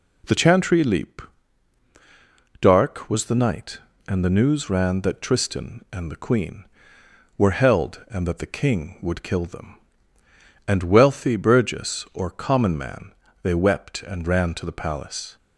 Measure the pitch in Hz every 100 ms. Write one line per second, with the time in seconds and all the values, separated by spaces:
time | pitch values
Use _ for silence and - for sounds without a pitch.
0 | _ _ - 110 165 185 - 170 139 87
1 | - - - _ _ _ _ _ _ _
2 | _ _ _ _ _ _ 98 92 135 -
3 | - 110 - 117 120 82 - - _ _
4 | - 95 90 98 131 147 - 92 92 95
5 | 92 - - 127 - - - 113 _ 95
6 | 85 - - 117 80 - - _ _ -
7 | _ _ _ - 101 87 131 98 67 -
8 | - 92 87 85 - - 143 101 76 -
9 | - - - 92 85 - - - _ _
10 | _ _ _ _ _ _ - 98 87 104
11 | 139 - 139 110 107 123 113 - - -
12 | - - 90 - - 131 107 76 62 50
13 | - _ _ _ 95 87 95 95 - -
14 | - 92 82 92 87 82 85 - 80 73
15 | - - - - _